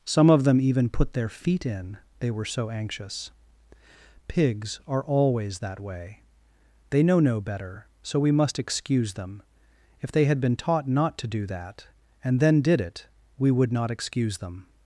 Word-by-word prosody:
Some 155 +1 +6
of 155 -4 +8
them 135 -2 +6
even 130 -2 +2
put 145 +5 -3
their 115 -3 -3
feet 175 +6 -3
in, 100 -4 -7 0.2
they 120 -1 -2
were 110 -1 -6
so 115 -1 -4
anxious. 105 -3 -8 1.0
Pigs 110 - -1
are 135 -1 -2
always 125 -10 +1
that 95 0 -9
way. 95 0 -12 0.7
They 145 +2 +4
know 180 +1 +5
no 125 -9 +3
better, 100 0 -10
so 145 - -2
we 145 +1 +3
must 145 -2 +2
excuse 125 -4 -1
them. 100 +1 -12 0.6
If - - -8
they 155 -1 +4
had 145 -2 +2
been 125 -2 +2
taught 155 +4 -1
not 145 +5 +1
to 125 - -6
do 110 -2 -5
that, 90 -3 -11 0.4
and 125 0 +1
then 155 0 +6
did 165 +4 +3
it, 85 - -11 0.3
we 135 0 +3
would 130 -1 +2
not 120 -1 -1
excuse 115 -3 -4
them. 90 -1 -13
120 Hz, 180 wpm, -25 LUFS, 105-140 Hz, 1.0 s, of